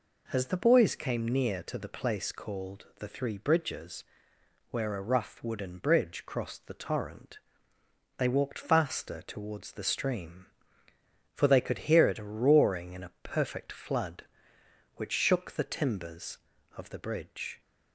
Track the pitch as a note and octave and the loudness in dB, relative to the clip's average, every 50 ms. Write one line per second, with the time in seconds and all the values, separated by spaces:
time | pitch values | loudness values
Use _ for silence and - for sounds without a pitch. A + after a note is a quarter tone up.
0 | _ _ _ _ _ - - B2+ B2+ - - F3+ - A#3 B3 B3+ A3 - - - | _ _ _ _ _ -2 -2 -2 0 0 -4 2 4 6 8 8 6 4 2 -4
1 | - C3 B2 A#2 A2+ A#2 B2 C3+ C3 A2+ G2 F2+ F2+ - - A2 G2+ G2+ - - | -4 -2 -2 0 0 0 0 0 0 0 -2 -4 -6 -6 -8 -6 -8 -8 -8 -4
2 | - B2 A2 G2 - - - - - - G2+ F#2+ F#2+ F#2+ G2 G2+ - - _ _ | -2 -2 -2 -2 -4 -8 -8 -8 -8 -8 -6 -6 -6 -8 -10 -12 -16 -20 _ _
3 | A2 G#2 - - C3 A#2 G#2 G2 _ C#3+ D#3+ F3 - - - D2+ E2 F2 - - | -12 -12 -6 -6 -4 -4 -4 -4 _ 2 2 2 2 -4 -8 -8 -10 -12 -14 -16
4 | - _ _ _ _ _ _ _ _ _ _ _ _ _ - A#2 A2 G#2+ G#2 G2 | -16 _ _ _ _ _ _ _ _ _ _ _ _ _ -4 -4 -2 -2 -4 -4
5 | G2 G#2+ B2+ A#2+ G#2 - - - - A#2 A2+ G2+ G2 F2+ F2+ F2 - C#3+ E3 D#3 | -2 2 0 0 0 -2 -14 -8 -6 -6 -4 -4 -6 -8 -8 -4 0 2 2 2
6 | F#2+ F2 - - - - - A#2+ A2 - - - _ - - _ - - D#3 C#3+ | 2 -2 -10 -12 -12 -6 -6 -6 -6 -6 -10 -16 _ -14 -12 _ -4 -2 -2 -2
7 | G2 D2+ E2 - - _ - - _ _ _ _ _ _ _ _ _ _ _ _ | -2 -4 -10 -16 -18 _ -20 -20 _ _ _ _ _ _ _ _ _ _ _ _
8 | _ _ _ - B2+ B2 B2 C#3 C#3+ C#3 - - - - D#3+ E3 D#3 C3 - - | _ _ _ 0 0 2 2 2 0 0 -4 -14 0 2 4 4 4 2 -4 -8
9 | - - E2+ E2 F2 - - - G#2 G#2+ G#2+ G#2 - - - - F#2+ - - - | -8 -8 -10 -10 -10 -10 -10 -8 -6 -6 -8 -8 -10 -12 -10 -6 -4 -4 -4 -2
10 | - C#3 B2+ G2+ E2+ D#2+ F2 F#2 F#2 _ _ _ _ _ _ _ _ _ _ _ | -2 -2 -2 -4 -6 -10 -14 -18 -20 _ _ _ _ _ _ _ _ _ _ _
11 | _ _ _ _ _ _ _ - D3+ C3 C3+ C3 - - B2 - - - D#3 E3+ | _ _ _ _ _ _ _ 2 4 6 6 4 4 2 -4 -4 2 6 6 8
12 | D3 G#2+ F#2 - G#2+ G#2 G#2+ A2 A#2+ C#3 D3+ D3+ B2+ G#2 F#2+ F2 F2 F2+ F2+ F2+ | 8 6 2 -2 -6 -8 -4 2 6 8 8 8 8 6 2 -2 -6 -8 -10 -10
13 | F#2 - _ _ _ - - D#3 C#3 - - - _ - - - - - C#3 B2 | -10 -12 _ _ _ -4 -2 -2 -2 -2 -4 -10 _ -10 -18 -16 -6 -4 -2 -2
14 | G2+ E2+ F2 - - _ _ _ _ _ _ _ _ _ _ _ _ _ _ - | -2 -4 -8 -14 -18 _ _ _ _ _ _ _ _ _ _ _ _ _ _ -10
15 | A2+ - - - - - F#3 F3+ - - - - C#3+ - - - D#3 C3+ G#2+ F#2 | -6 -4 -2 -2 2 2 2 2 0 -8 -6 -6 -6 -4 -2 -2 0 0 0 -2
16 | E2+ E2+ E2 E2+ - - - _ _ _ _ _ _ _ _ - F2+ - - F2 | -6 -8 -10 -10 -12 -14 -14 _ _ _ _ _ _ _ _ -14 -12 -10 -12 -10
17 | - A2 A2 F#2 D#2+ - _ - - - - - _ _ _ _ _ _ | -6 -6 -6 -6 -6 -10 _ -10 -10 -10 -10 -14 _ _ _ _ _ _